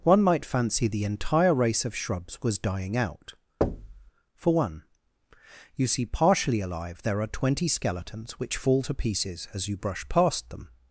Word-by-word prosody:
One 190 +5 +8
might 175 -5 +4
fancy 120 -2 +1
the 105 -1 -3
entire 155 - +3
race 120 -4 +2
of 120 - -5
shrubs 90 -5 -5
was 115 -5 0
dying 95 +2 -3
out; 125 -2 -4 1.0
for 170 - +2
one 105 - -1 0.9
you 130 - 0
see 120 +1 +1
partially 150 - +3
alive 85 -2 -7
there 105 -2 -1
are 110 - -1
twenty 135 +9 -1
skeletons 110 - -3
which 125 - -3
fall 130 0 +3
to 145 - -4
pieces 100 -8 -3
as 100 0 -3
you 100 - -4
brush - - -5
past - - +3
them. - - -14
115 Hz, 165 wpm, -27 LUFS, 100-135 Hz, 1.0 s, One